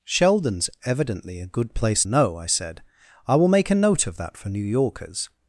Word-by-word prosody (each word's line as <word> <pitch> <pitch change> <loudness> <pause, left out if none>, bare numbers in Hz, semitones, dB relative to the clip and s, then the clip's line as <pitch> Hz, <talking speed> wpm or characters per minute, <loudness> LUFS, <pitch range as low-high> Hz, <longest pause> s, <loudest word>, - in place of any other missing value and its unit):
"Sheldon's 175 - +2 0.2
evidently 125 - -4
a 90 - -11
good 115 +4 -5
place 110 -3 +2
know," 120 - +2
I 85 0 -13
said. 85 -2 -1 0.4
"I 130 - +3
will 175 +4 +5
make 195 0 +3
a - - +4
note 200 -1 +3
of 85 - -9
that 85 - -10
for 100 - -10
New 100 +1 -5
Yorkers." 125 +4 -3
120 Hz, 195 wpm, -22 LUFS, -, 0.4 s, will